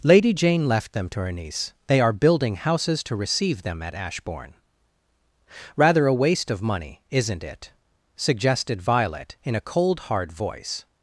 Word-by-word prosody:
"Lady 200 +9 +8
Jane 170 -3 +2
left 110 -3 0
them 90 - -4
to - - -8
her 90 -1 -4
niece. 85 -4 -6
They 135 -1 +4
are 115 -1 +4
building 135 - +3
houses 160 - 0
to 115 - -5
receive 105 - -1
them 85 -2 -7
at 85 +1 -8
Ashbourne." - - -9 1.2
"Rather 155 0 +6
a 135 - +4
waste 140 +8 +2
of 110 -5 -3
money, 85 -10 -5
isn't 115 - -1
it?" - - -14 0.4
suggested 120 -4 0
Violet, 120 +2 -1
in 115 - -3
a 105 - -5
cold 180 0 +1
hard 95 -8 -3
voice. 80 - -7
120 Hz, 165 wpm, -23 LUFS, 95-160 Hz, 1.2 s, Lady